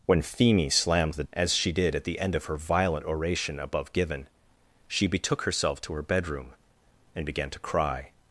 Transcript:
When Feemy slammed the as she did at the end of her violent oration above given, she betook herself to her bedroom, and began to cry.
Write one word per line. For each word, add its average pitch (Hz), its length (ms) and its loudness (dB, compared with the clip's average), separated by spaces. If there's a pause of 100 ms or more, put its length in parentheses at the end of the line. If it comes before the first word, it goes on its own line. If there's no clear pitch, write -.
When 85 160 6
Feemy 101 480 4
slammed 82 440 2
the 73 180 -4
as 87 220 0
she - 180 0
did 82 240 2
at 73 80 -4
the 85 160 -4
end 92 160 0
of 78 80 -2
her 78 120 -4
violent 85 500 0
oration 80 520 -2
above 71 340 -4
given, 76 360 -2 (580)
she - 200 0
betook - 360 -2
herself 80 400 -2
to - 120 -8
her 76 80 -6
bedroom, 76 500 -2 (640)
and 80 120 -4
began 73 240 -4
to - 80 -12
cry. 73 540 -2 (180)